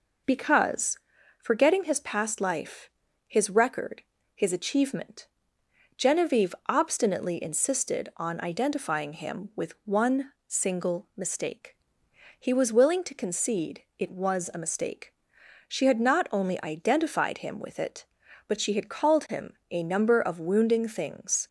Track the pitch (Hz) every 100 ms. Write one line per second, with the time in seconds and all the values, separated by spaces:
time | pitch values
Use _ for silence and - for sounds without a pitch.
0 | _ _ - 262 - 269 196 - - -
1 | _ _ _ _ - 220 285 381 349 285
2 | - 208 220 - 190 160 - - - _
3 | _ _ _ 226 202 196 247 - - -
4 | _ _ _ _ 196 175 - 277 277 175
5 | - - - _ _ _ _ _ _ -
6 | 262 320 330 247 180 - - 254 330 -
7 | 214 180 180 170 - 156 - - - -
8 | - - 165 170 175 170 277 285 - 151
9 | 147 156 - - 196 - 165 - - 202
10 | 240 269 269 _ _ - 196 180 180 175
11 | - - 185 - 156 - - _ _ _
12 | _ _ - _ - 254 240 226 277 370
13 | 359 - 190 175 - 202 151 - _ _
14 | 185 185 190 190 175 175 160 - 165 -
15 | - _ _ _ - - _ - 262 226
16 | 240 311 - 202 185 185 160 160 - 294
17 | 320 - 147 - 156 147 - - - -
18 | - _ _ - _ 208 - 202 - -
19 | 302 311 - 143 - _ _ 175 165 190
20 | 220 233 - 175 165 202 226 226 226 220
21 | 156 - - - -